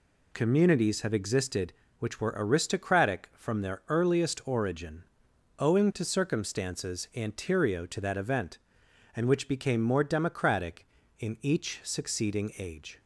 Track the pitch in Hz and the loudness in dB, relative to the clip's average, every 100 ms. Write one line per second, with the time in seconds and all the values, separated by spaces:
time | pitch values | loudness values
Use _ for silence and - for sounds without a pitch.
0 | _ _ _ - 113 139 180 147 107 104 | _ _ _ -2 2 6 6 6 4 0
1 | 110 107 95 131 131 101 90 _ _ _ | -2 -2 0 0 0 -2 -4 _ _ _
2 | 117 - 113 - 104 151 - 170 - 180 | -6 -2 -4 -2 2 2 2 -4 2 4
3 | 127 92 - - - 107 95 95 - 156 | 4 2 -8 -10 -4 -2 -2 -6 -2 2
4 | 180 170 165 - - 123 101 82 85 80 | 4 2 0 -4 -2 0 0 -4 -10 -12
5 | - _ _ _ _ - 139 190 208 - | -18 _ _ _ _ -2 2 4 4 2
6 | 175 - 185 117 101 - 92 87 95 90 | -2 0 0 -2 -2 -4 -4 -6 -8 -8
7 | - 123 107 - - 185 135 90 87 - | -8 -6 -6 -6 -2 2 2 0 -4 -4
8 | 98 98 101 131 87 - _ _ _ _ | -2 -2 -2 -2 -4 -12 _ _ _ _
9 | _ - 120 139 - 131 135 117 113 131 | _ -2 2 2 0 -2 0 0 2 2
10 | 147 156 165 - 156 101 85 - _ _ | 2 0 -2 0 0 0 -2 -10 _ _
11 | _ _ 110 110 143 170 - - - - | _ _ -8 -4 0 0 -2 -10 -8 -8
12 | - - 107 101 104 - 92 78 - - | -6 -4 -2 -2 -4 -8 -10 -10 -16 -20